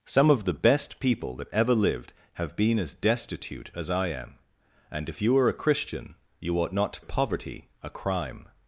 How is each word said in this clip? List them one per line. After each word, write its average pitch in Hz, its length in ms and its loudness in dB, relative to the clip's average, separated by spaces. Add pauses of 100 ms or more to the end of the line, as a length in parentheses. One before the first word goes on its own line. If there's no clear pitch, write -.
Some 147 240 4
of 117 160 4
the 90 80 2
best 127 460 2
people 80 360 0
that 69 160 -8
ever 117 220 2
lived 82 400 2 (200)
have 85 220 -6
been 110 240 2
as 85 140 -4
destitute 90 800 -4
as 82 140 -6
I 92 180 0
am; 65 320 -8 (520)
and 76 160 -6
if 80 140 -8
you 120 160 4
are 131 100 4
a 101 60 2
Christian, - 640 -2 (240)
you 85 200 0
ought 85 140 0
not 101 200 -2
to - 80 -16
poverty - 680 -4 (140)
a 76 80 -10
crime." 76 580 -6 (180)